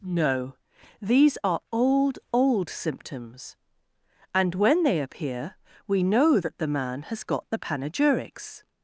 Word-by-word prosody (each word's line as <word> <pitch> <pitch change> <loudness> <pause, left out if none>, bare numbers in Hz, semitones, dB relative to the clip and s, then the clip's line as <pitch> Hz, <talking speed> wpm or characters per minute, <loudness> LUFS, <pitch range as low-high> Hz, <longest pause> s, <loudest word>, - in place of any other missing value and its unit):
No, 135 -8 -1 0.4
these 260 +8 +4
are 180 -4 0
old, 265 +3 +2 0.2
old 245 -7 +2
symptoms; 130 -5 -8 0.8
and 185 -1 +2
when 220 - +4
they 195 - +2
appear 140 +2 -6 0.3
we 195 -2 +1
know 230 - +4
that 165 -4 -4
the 155 - -3
man 135 -1 -3
has 225 -1 -7
got - - -4
the 225 - -2
panegyrics. 165 - -2
185 Hz, 130 wpm, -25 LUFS, 145-245 Hz, 0.8 s, these